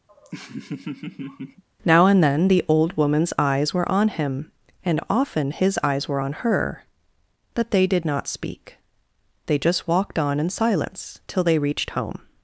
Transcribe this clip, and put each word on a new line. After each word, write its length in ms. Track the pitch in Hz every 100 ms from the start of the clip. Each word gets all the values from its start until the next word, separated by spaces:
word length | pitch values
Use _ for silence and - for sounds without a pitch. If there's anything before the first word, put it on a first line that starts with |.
| _ - - - - - - 143 - 135 147 - 139 - 135 - _ _
Now 220 | 180 165 190
and 160 | 196
then 260 | 151 143 185
the 160 | 185 -
old 280 | 156 165 185
woman's 360 | 147 151 170 -
eyes 360 | 143 139 151
were 160 | 180 -
on 180 | 196 214
him, 420 | - 143 131 151 _ _ _
and 140 | 180 156 -
often 420 | 220 277 - 139
his 280 | - 185 190
eyes 260 | 143 139 -
were 100 | 139
on 160 | 135
her, 520 | 147 233 175 - - _ _ _ _ _ _ _
but 160 | - 226
they 160 | 190 185
did 180 | 180
not 220 | 160 143 -
speak; 520 | - - - - - _ _ _ _ _ _ -
they 120 | 147
just 280 | 165 175 -
walked 320 | 175 202 -
on 200 | 147 143
in 100 | 170
silence 720 | - 233 190 - - - - -
till 160 | 185
they 160 | 170 160
reached 320 | 143 147 -
home. 280 | - 110 - - _